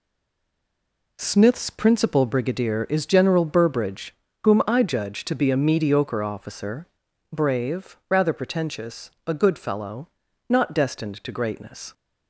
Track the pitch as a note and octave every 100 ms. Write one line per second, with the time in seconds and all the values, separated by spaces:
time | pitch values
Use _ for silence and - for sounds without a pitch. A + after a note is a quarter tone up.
0 | _ _ _ _ _ _ _ _ _ _
1 | _ - - G3+ A3+ B3 - - A3 A#3
2 | A3 C#3+ B2+ C3 B2 A#2+ A#2+ A2 - D3+
3 | - F#3+ F#3+ F3+ D#3+ F3 E3+ C3 G2+ F#2+
4 | - _ _ _ G#3+ G#3+ - A#3+ G#3 A#2+
5 | G2+ G#2 - C3 C#3 C3 D3 D#3+ D3+ C#3+
6 | C#3+ A2 G#2 G2+ - - G2+ B2+ F3 _
7 | _ _ _ D#3 D3+ B2+ B2 F3 - -
8 | _ F#3+ E3 - C3 E3+ D#3+ - A2+ -
9 | - _ - D#3 G3+ D#3+ - G2+ G2+ A2
10 | E3+ _ _ _ _ B3 B3 D#3 C3 -
11 | G#2 G2 - G#2+ A#2 - - - - _
12 | _ _